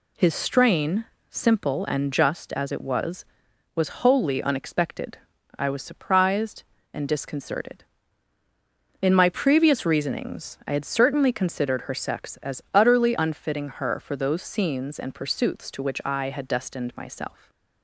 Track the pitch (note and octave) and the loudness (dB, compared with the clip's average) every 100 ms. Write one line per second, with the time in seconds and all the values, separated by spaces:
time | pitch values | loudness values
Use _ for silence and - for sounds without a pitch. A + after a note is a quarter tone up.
0 | _ _ E3+ - - A#3+ B3 E3 D3 G3 | _ _ 2 2 0 4 4 4 0 -2
1 | - _ _ - A#3 A3+ C#3+ C#3 G3 C#3 | -4 _ _ 0 2 2 0 -2 -2 -2
2 | C#3+ C3+ C#3+ E3+ - - C#3 C#3+ C3+ A#2+ | 0 2 2 0 -6 -6 -4 -6 -2 -2
3 | - F#3 - _ _ _ _ - D#3 - | -2 -6 -16 _ _ _ _ -4 -2 2
4 | B3 C4+ E3 C3+ - D#3 - - E3+ - | 2 4 2 0 -2 -4 -2 -2 -2 -4
5 | - - _ _ _ - C#3+ C#3 - - | -10 -12 _ _ _ -6 -4 -4 -10 -14
6 | - F#3 F#3 G3+ A3 - _ _ _ - | 0 2 4 0 -4 -10 _ _ _ -6
7 | C#3+ D3+ - C#3+ - - - - _ _ | -2 -2 -2 -8 -6 -8 -8 -14 _ _
8 | _ _ _ _ _ _ _ _ _ _ | _ _ _ _ _ _ _ _ _ _
9 | F#3+ F#3 F3+ - C4+ D4+ D#4+ C#4 E3+ D#3 | 4 6 6 4 4 6 6 4 2 2
10 | C#3+ A2+ - - - - - C#3+ - - | 0 -4 -6 -10 -12 -12 -4 -4 0 4
11 | B3+ D4 C4+ A#3+ F3+ - C#3 B2+ - C3 | 4 4 2 2 -2 0 -2 -2 -4 -6
12 | - A2+ - - C#3+ C3 _ G3 A3+ B3 | -4 -6 -8 -10 -8 -8 _ 4 6 4
13 | A#3+ A3+ D#3+ D#3 - D3 C#3+ - C3 - | 2 2 -2 -2 -4 -4 -6 -4 -4 -4
14 | - C3+ C#3 E3 - - F#3 C3 C3+ - | -6 -4 -2 -2 -4 -2 -2 -2 -6 -6
15 | C3+ - C#3+ - A3+ - - - C#3 C3+ | -8 -8 -6 -2 -2 -2 -10 -6 -4 -4
16 | - C#3 C3+ C3+ C3 B2 - C3 B2 - | -4 -2 -4 -6 -2 -2 -2 -6 -6 -8
17 | A#2 - - _ _ _ _ _ | -12 -10 -10 _ _ _ _ _